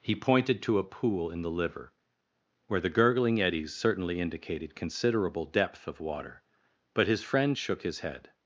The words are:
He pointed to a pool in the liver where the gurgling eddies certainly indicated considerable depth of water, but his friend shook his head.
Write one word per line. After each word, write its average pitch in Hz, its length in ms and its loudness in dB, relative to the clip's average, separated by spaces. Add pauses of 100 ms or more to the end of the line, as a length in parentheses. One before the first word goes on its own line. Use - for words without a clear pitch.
He - 140 -2
pointed 127 480 2
to 107 160 2
a 92 40 0
pool 92 460 -2
in 85 140 -6
the 82 80 -2
liver 82 420 -4 (720)
where 98 140 0
the 87 100 0
gurgling 117 500 4
eddies 82 360 0
certainly 90 440 0
indicated 80 560 -6
considerable 90 720 -2
depth 92 420 -2
of 82 120 -12
water, - 420 -8 (520)
but 110 120 4
his 104 160 2
friend 139 360 2
shook - 260 -4
his 87 160 -4
head. 71 320 -10 (140)